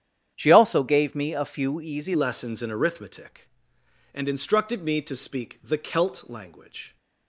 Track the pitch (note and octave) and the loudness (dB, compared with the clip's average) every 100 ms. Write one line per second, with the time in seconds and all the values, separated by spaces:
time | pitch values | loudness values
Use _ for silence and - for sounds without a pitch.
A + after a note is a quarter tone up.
0 | _ _ _ - D3 F3+ A3 D#3+ C3 D3 | _ _ _ -2 8 8 8 2 4 2
1 | D3 D3 D3 D3 C#3 - C3+ D#3 D#3+ D3 | 2 -2 -4 -4 -6 -2 -2 -2 -6 -6
2 | D3+ F3 C3 A#2 A#2+ A2+ A#2 A2 D#3+ - | -2 0 0 -2 -4 -6 -6 -2 -2 -2
3 | G2+ - - - _ _ _ _ _ _ | -12 -14 -14 -20 _ _ _ _ _ _
4 | _ C#3 C#3 C#3 - G#3+ G#3 A3+ D#3 D#3 | _ -6 -4 -4 0 0 0 -6 -2 -4
5 | D3 C3 - C3+ A#2 - A2 D3+ - E3 | -4 -6 -6 -8 -10 -16 -6 -6 -2 0
6 | F#3+ - - A#2 F2+ - - - - _ | 0 -4 -14 -16 -16 -20 -20 -18 -18 _
7 | _ _ | _ _